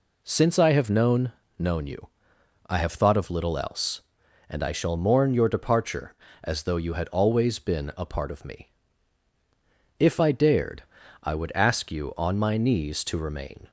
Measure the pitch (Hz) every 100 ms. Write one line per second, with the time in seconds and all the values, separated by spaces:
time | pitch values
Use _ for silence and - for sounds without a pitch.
0 | _ _ - - 165 175 160 147 113 104
1 | 117 123 127 _ _ - 87 82 73 -
2 | - _ _ _ _ _ - 92 82 -
3 | 104 104 95 87 85 73 - - - -
4 | _ _ _ _ _ 76 69 - 87 85
5 | 95 127 135 120 113 - - 113 - -
6 | - _ - - - 80 - 87 85 82
7 | 82 90 104 117 120 113 - 82 71 -
8 | 87 - 73 78 - - - _ _ _
9 | _ _ _ _ _ _ _ _ _ _
10 | 160 - 160 127 151 113 - - - -
11 | - - 73 78 82 - 110 - - 76
12 | 73 - 85 101 107 110 120 104 73 76
13 | - 85 78 73 69 - -